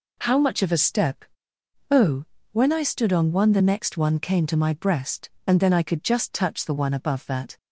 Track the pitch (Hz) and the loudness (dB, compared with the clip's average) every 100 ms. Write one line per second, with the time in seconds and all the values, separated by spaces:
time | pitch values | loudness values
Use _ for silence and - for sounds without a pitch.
0 | _ _ - 269 294 - 175 165 - - | _ _ -2 0 0 0 -2 0 0 0
1 | 151 - - _ _ _ _ _ _ 285 | 0 -2 -18 _ _ _ _ _ _ 4
2 | 180 135 151 - _ 214 269 320 285 - | 4 0 -8 -20 _ 0 0 0 -4 -2
3 | 220 180 160 175 214 202 190 196 - - | 0 2 2 2 2 4 2 0 -4 -2
4 | 151 156 - 185 156 156 156 151 196 151 | 0 0 0 0 0 0 0 -2 -2 -2
5 | 135 - - - - 185 190 180 160 160 | -4 -12 -14 -8 0 2 4 2 0 -4
6 | - 233 - - 190 - - 143 139 139 | -2 -4 -4 -4 -4 -4 -6 -2 -2 -2
7 | 156 135 - 131 131 - _ | -2 -4 -4 -6 -6 -16 _